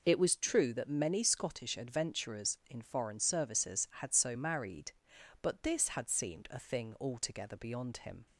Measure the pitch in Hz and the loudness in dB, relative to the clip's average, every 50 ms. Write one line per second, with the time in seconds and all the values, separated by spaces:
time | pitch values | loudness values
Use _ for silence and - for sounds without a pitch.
0 | _ 175 170 175 180 170 - - - - - 233 151 120 113 127 117 - 147 147 | _ 6 6 8 6 4 4 2 0 4 6 6 6 6 2 -2 -2 0 2 2
1 | 147 156 180 208 233 - - - - 160 - - 123 113 - - - - 120 156 | 4 4 2 2 2 2 2 2 0 -4 -4 -6 -6 -6 -4 -4 -6 -2 0 0
2 | 160 165 - - - - 110 104 104 - - _ _ - 127 117 113 - - 131 | 0 0 -2 -4 -6 -4 -6 -2 -2 -2 -2 _ _ -12 -12 -12 -10 -4 -2 -2
3 | 120 107 104 110 - - 180 165 151 113 - - - 92 92 - - - - - | -2 -2 -2 0 0 2 2 2 0 2 0 0 0 0 -2 -4 -4 -4 -4 -8
4 | - 131 - - - 127 120 120 139 160 165 147 117 95 87 73 - - - _ | -4 4 4 4 4 4 0 -2 -2 -2 -2 -2 -4 -6 -8 -10 -12 -14 -16 _
5 | _ _ - - - - - - - 170 - - - 311 339 311 - - - - | _ _ -20 -20 -20 -20 -16 -2 -2 -2 -2 0 -2 -2 0 0 0 0 0 -4
6 | 117 - - - 127 95 80 78 - - - 127 - - - 123 113 110 110 - | -2 0 0 0 0 -2 -6 -8 -12 -10 -10 -10 -6 -2 -2 -2 -2 -4 -8 -4
7 | - 135 123 117 - - - - 101 101 104 104 - 113 120 123 127 123 113 - | -4 -4 -2 -2 -6 -6 -6 -8 -8 -8 -8 -8 -6 -6 -4 -4 -4 -6 -6 -8
8 | - 101 95 90 113 _ _ | -10 -10 -12 -12 -16 _ _